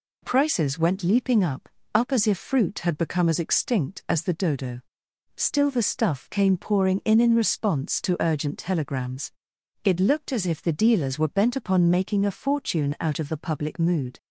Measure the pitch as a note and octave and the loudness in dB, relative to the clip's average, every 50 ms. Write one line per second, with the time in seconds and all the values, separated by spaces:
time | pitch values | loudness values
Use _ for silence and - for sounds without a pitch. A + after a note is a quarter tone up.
0 | _ _ _ _ _ - - C4 D4 D#4 - - D3+ C3+ C#3 E3 D#3+ E3+ F#3+ F#3+ | _ _ _ _ _ 0 0 2 2 2 0 0 0 -2 0 0 0 0 0 0
1 | - E3+ G#3 B3 _ - B3 G#3+ F#3+ D#3 C3 - _ - _ _ - _ - A3 | 0 0 0 0 _ 2 2 2 2 0 -2 -4 _ -18 _ _ -20 _ -2 -2
2 | B3 - C#4 A#3 - A3 G3 - - - - C4+ G#3 D#3+ - - - F3 D3+ - | 0 0 0 0 2 0 0 -2 -4 -2 0 0 0 0 -2 -2 -2 -2 -2 -2
3 | - - - F3+ F3 E3 D#3 - D#3+ - - - - - B3 G3+ C#3 C#3+ - - | -4 -2 0 0 2 2 2 0 -2 -2 -2 -4 -2 0 0 0 0 -2 -6 -12
4 | _ - F3 D#3 - - E3 - F#3+ E3 C#3+ C3 C3+ B2 B2 B2 _ _ _ _ | _ -4 -4 -2 0 -2 -2 0 0 -2 -2 -2 -4 -6 -8 -10 _ _ _ _
5 | _ _ _ _ _ _ _ - - - - D4 C#4+ C#4+ B3+ B3+ G#3+ - - - | _ _ _ _ _ _ _ -6 -6 -2 0 0 0 2 2 0 -2 -2 -2 0
6 | A3+ F#3 C#3+ - - _ - G3+ G3+ F#3+ F#3+ F3+ - - G#3+ G3 F#3+ F#3+ F#3 G3+ | 0 0 0 -4 -8 _ -2 2 2 2 2 0 0 -2 0 2 2 0 0 0
7 | _ G#3+ A3 A3 A#3+ A#3 A3+ A3+ A3 - - - - G#3 E3 C3+ C3+ - - - | _ 2 4 4 4 4 4 2 2 0 -2 -2 -2 0 0 0 -2 -4 -6 -4
8 | - - F3+ - F3 E3 D#3 C#3+ - C#3+ - - - - F#3+ E3+ D3 - C#3+ C3 | -2 -2 0 0 2 0 0 0 -2 -6 -6 -6 -4 -2 -2 -2 -2 -2 -4 -4
9 | B2+ B2 B2+ C3 - - _ _ _ _ _ _ _ _ _ _ _ G3+ F3 E3+ | -4 -4 -6 -8 -10 -12 _ _ _ _ _ _ _ _ _ _ _ 0 2 2
10 | F#3 G#3 D4 D4+ _ - C4+ A3 F3 F3+ D#3+ - - E3+ D3+ - G#3+ A#3 A#3+ F3+ | 2 2 2 0 _ -4 -4 -2 0 -2 -2 0 -2 -2 0 2 2 2 2 2
11 | C#3 C3+ C3 D3 D#3 D3+ _ F#3+ G#3+ A#3+ - C4 _ - F#3+ F#3 F3 E3+ F3+ F3+ | 0 -2 0 -2 -2 0 _ 0 0 0 0 -4 _ 0 2 4 4 4 4 2
12 | F#3+ - G#3 G3 G3+ G3+ F#3+ - - C#4 C#4+ C#4+ _ - - D#3+ C#3+ C#3+ C#3+ - | 0 0 0 0 0 0 -2 -4 -2 -2 -2 -2 _ -4 -2 0 0 0 -2 -2
13 | F3 D#3 C#3+ - D3+ C#3+ D#3+ D3+ - - D#3 - D3 D#3 - - E3 F3 F3+ D3+ | -2 -2 -2 -2 -4 -4 -6 -6 -4 -4 -4 -2 -4 -6 -2 0 0 2 2 0
14 | C3 B2 - - _ _ | -2 -6 -8 -14 _ _